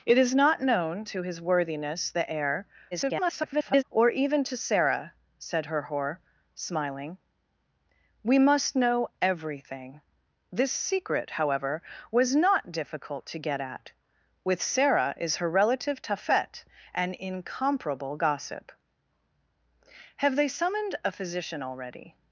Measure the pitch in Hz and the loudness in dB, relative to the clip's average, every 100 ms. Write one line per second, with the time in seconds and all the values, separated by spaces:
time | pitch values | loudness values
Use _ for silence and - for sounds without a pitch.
0 | - 247 247 262 285 - 269 208 165 185 | 6 4 6 6 6 4 2 2 2 -4
1 | 214 190 180 170 170 180 165 151 147 170 | -6 -4 -4 -4 2 4 4 -2 -2 -4
2 | - 175 165 156 143 151 - - - 175 | -2 -2 -2 0 0 -2 -6 -20 -10 -2
3 | 269 254 359 - 311 294 - 277 254 220 | -2 0 -2 -2 -2 -2 2 2 4 4
4 | 233 - 269 294 262 254 - 202 147 127 | 4 4 2 2 0 -6 0 2 2 0
5 | 156 _ _ _ - 165 147 156 135 147 | -4 _ _ _ -4 -4 -2 -4 -2 -4
6 | 139 170 _ _ _ - - 165 143 139 | -4 -6 _ _ _ -14 -4 -4 -2 -6
7 | 147 190 _ _ _ _ _ _ _ _ | -10 -12 _ _ _ _ _ _ _ _
8 | _ _ 214 269 269 285 - 262 240 240 | _ _ 4 6 6 4 2 2 2 2
9 | 240 _ 190 175 156 139 - 135 131 143 | -2 _ 0 0 -4 -8 -10 -12 -12 -16
10 | _ _ _ _ _ 185 262 - - 370 | _ _ _ _ _ -2 0 -2 -2 -4
11 | - 147 - - 151 139 135 156 - - | 0 -4 -2 -2 0 0 -2 -6 -8 -20
12 | - 233 254 277 359 403 - 165 147 151 | -2 2 4 4 4 2 -2 -8 -6 -10
13 | - 139 - 160 151 139 131 123 - _ | -8 -10 -8 -6 -4 -4 -6 -10 -14 _
14 | _ _ _ _ 185 180 - 254 277 175 | _ _ _ _ -2 -2 0 2 2 4
15 | 131 - 160 - 170 180 214 254 - 269 | 0 -2 -4 -2 0 2 2 2 -2 -6
16 | - 202 - 240 - - - - - - | -4 -4 0 0 0 -14 -20 -20 -10 -4
17 | 180 - 190 185 180 - 269 277 160 135 | -4 -4 -8 -8 -8 -2 0 0 -2 -4
18 | 135 151 160 143 - - - - _ _ | -6 0 0 0 -6 -12 -14 -20 _ _
19 | _ _ _ _ _ _ _ _ _ - | _ _ _ _ _ _ _ _ _ -20
20 | - - 285 262 294 - 349 415 415 - | -20 0 2 2 0 0 -2 0 -4 -4
21 | 196 - 185 175 - 156 131 131 127 - | -6 -4 -6 -6 -6 -6 -6 -8 -10 -12
22 | 180 _ _ | -18 _ _